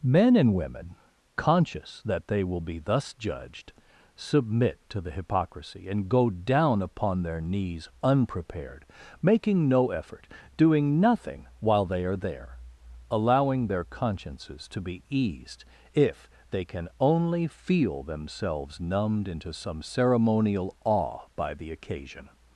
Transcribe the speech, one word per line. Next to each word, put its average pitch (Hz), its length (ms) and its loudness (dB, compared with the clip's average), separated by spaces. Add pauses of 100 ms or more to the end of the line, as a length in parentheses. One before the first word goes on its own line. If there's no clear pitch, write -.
Men 185 320 6
and 127 200 6
women, 85 400 -6 (400)
conscious - 680 0
that 101 220 -2
they 104 160 0
will 90 180 -2
be 82 180 -6
thus 110 340 -2
judged, 69 580 -10 (440)
submit 117 640 0 (100)
to 104 100 -6
the 85 120 -8
hypocrisy, 92 760 -6
and 98 220 -2
go 123 220 4
down 120 500 2
upon 92 400 -2
their 82 180 -4
knees 87 480 -4 (140)
unprepared, 92 840 -2 (360)
making 190 480 4
no 127 220 4
effort, - 360 -8 (300)
doing 151 420 4
nothing - 480 2 (120)
while 107 260 4
they 90 180 -2
are 95 140 -2
there, 82 400 -8 (540)
allowing 123 560 2
their 92 160 0
consciences - 840 -8
to 110 120 -8
be 90 300 -10
eased 107 540 -4 (280)
if - 340 2 (220)
they 92 160 -4
can 85 240 -8 (100)
only 165 460 2
feel 131 560 0
themselves 76 760 -6
numbed 101 480 0
into 85 260 -8
some 80 300 -10
ceremonial 110 1000 2
awe 87 520 -2
by 76 180 -4
the 78 180 -12
occasion. 69 560 -12 (280)